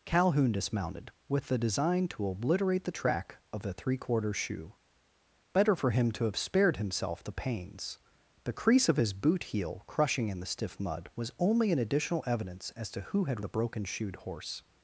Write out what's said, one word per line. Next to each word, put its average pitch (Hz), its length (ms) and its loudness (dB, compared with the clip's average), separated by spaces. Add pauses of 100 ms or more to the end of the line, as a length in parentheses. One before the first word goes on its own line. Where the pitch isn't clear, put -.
Calhoun 156 460 4
dismounted, 98 600 -2 (180)
with 139 180 0
the 131 100 2
design 147 520 2
to 104 180 -2
obliterate 180 580 0
the - 60 -2
track - 460 -2 (160)
of 101 80 -6
the 98 120 -4
three 131 240 -2
quarter 107 360 0
shoe. 92 400 -6 (800)
Better 208 220 4
for 131 160 2
him 120 220 4
to - 120 0
have 104 120 0
spared 175 400 2
himself 92 460 -4
the 104 80 -6
pains. - 680 -6 (440)
The 120 100 -4
crease - 360 6
of 147 80 4
his 113 160 2
boot 143 300 2
heel 92 420 -4
crushing 135 440 0
in 95 100 -4
the 87 60 -6
stiff - 340 -6
mud 85 360 -4
was 117 220 -6
only 220 340 2
an 156 80 2
additional 139 460 0
evidence 101 460 -4
as 110 200 -8
to - 100 -6
who 196 240 0
had 113 200 -2
the 104 60 -4
broken 113 360 -2
shoed 98 340 -4
horse. - 460 -10 (200)